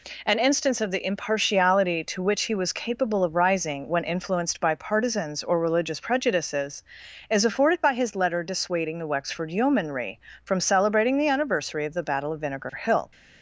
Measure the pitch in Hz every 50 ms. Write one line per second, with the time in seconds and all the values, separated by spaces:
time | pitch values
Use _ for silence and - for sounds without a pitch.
0 | _ - - - - - 208 226 240 269 285 - - 277 247 - 220 190 180 185
1 | - 190 202 - - - 220 208 - - 208 190 185 185 190 202 196 180 170 165
2 | 156 - - 185 180 196 208 202 - - 226 190 185 175 - - - 233 240 -
3 | 269 220 214 196 185 165 156 175 175 185 196 185 170 156 143 139 139 - 165 170
4 | 160 - 175 185 - - 190 175 170 170 - - - 160 156 - - - 214 214
5 | 226 247 226 208 165 151 151 - - - 175 170 165 165 165 170 170 165 156 -
6 | - - 240 262 - 254 190 170 - - - 143 139 143 - - _ - - -
7 | - - - - - _ 220 202 202 226 208 - 277 311 359 349 - 285 247 233
8 | 254 220 - 196 185 175 165 175 170 165 190 - - - 180 170 160 156 160 170
9 | 165 151 147 139 139 - - - 165 156 170 196 247 277 285 220 170 151 139 127
10 | 117 98 - _ _ - - - _ - 190 185 - - 202 190 196 214 208 214
11 | 220 247 269 277 294 302 269 269 302 269 196 151 - - - 156 147 151 151 175
12 | 156 160 139 139 143 151 160 147 151 139 139 131 - 135 - - - 226 220 160
13 | - - - - _ - - -